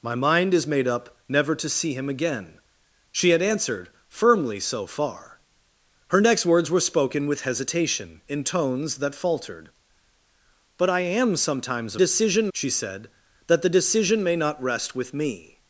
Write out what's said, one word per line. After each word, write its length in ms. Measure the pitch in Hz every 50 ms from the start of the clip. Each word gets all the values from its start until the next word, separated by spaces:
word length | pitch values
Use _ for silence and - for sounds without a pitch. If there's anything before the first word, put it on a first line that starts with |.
"My 140 | - 117 120
mind 380 | 123 135 147 160 170 185 190 180
is 120 | 170 143
made 220 | 151 147 139 127
up 280 | 123 120 123 - - _ _ _ -
never 260 | 131 143 143 143 160
to 140 | 147 - 151
see 240 | - - - 160 131
him 160 | 131 135 143
again." 500 | 139 127 160 170 143 110 92 80 - - _ _ _ _ _ _ _ _ _ _
She 180 | - - - 175
had 120 | 170 165
answered 480 | 180 208 220 196 - - 113 92 90 - _ _ _
firmly 520 | _ - - 214 233 240 202 147 117 104 98
so 280 | - - - 113 98
far. 520 | 90 - - 147 131 92 - - - - _ _ _ _ _ _ _ _ _ _ _ _ _ _
Her 120 | _ - 196
next 260 | 208 233 226 - -
words 240 | 175 170 175 165 135
were 120 | 170 180
spoken 460 | - - - 165 135 127 - 147 143
with 140 | 143 147 -
hesitation, 800 | - 131 120 110 135 - - 170 170 139 - - 101 82 80 78 _
in 160 | - 143 147 135
tones 540 | - - 180 151 135 127 131 151 156 -
that 180 | 131 143 139 139
faltered. 540 | - - 180 165 147 - - 90 80 80 - _ _ _ _ _ _ _ _ _ _ _ _ _ _ _ _ _ _ _ _ _
"But 120 | - 175 185
I 120 | 180 180
am 340 | 180 175 185 233 254 233 180
sometimes 600 | - - - 143 131 - - 123 120 113 110 104
decision," 540 | - 185 - - - 226 214 175 220 220 196
she 160 | - - - 131
said, 400 | - - 120 98 95 101 113 - _ _ _ _ _ _ _
"that 160 | - 165 156
the 60 | 180 180
decision 540 | 170 185 175 - - 220 208 170 220 220
may 140 | 190 175 170
not 240 | 170 156 151 151 -
rest 320 | 127 127 120 113 - - -
with 180 | 131 123 -
me." 460 | - 143 151 143 107 87 78 - _ _ _